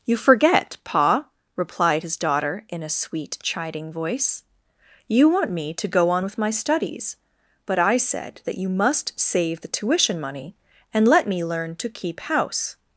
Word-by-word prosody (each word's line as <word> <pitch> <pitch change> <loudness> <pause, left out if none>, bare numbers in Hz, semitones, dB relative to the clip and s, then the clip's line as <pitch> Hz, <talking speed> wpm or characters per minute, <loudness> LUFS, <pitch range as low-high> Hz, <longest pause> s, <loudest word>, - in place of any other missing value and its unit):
"You 235 0 +1
forget, 270 - +5
pa," - - +2 0.3
replied 170 -3 +1
his 165 -1 -4
daughter, 145 +8 -1
in 170 -1 -8
a 155 - -9
sweet, 155 0 -4
chiding 160 -1 -5
voice. 165 +12 -2 0.6
"You 265 +8 +6
want 360 - +1
me 160 -3 -5
to 170 +5 -4
go 175 -2 +3
on 180 +1 +1
with 195 +3 -8
my 215 -1 0
studies, 295 +9 -2 0.5
but 190 -2 -2
I 200 +8 +4
said 245 0 -3
that - - -5
you 190 0 -4
must 245 +10 0
save 165 -2 0
the - - -13
tuition 215 - +2
money, 140 +6 -9 0.4
and 220 0 +4
let 325 -1 +6
me 180 -4 -2
learn 165 0 -5
to 235 - -5
keep 175 -6 -8
house. 310 0 -1
180 Hz, 170 wpm, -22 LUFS, 165-235 Hz, 0.6 s, You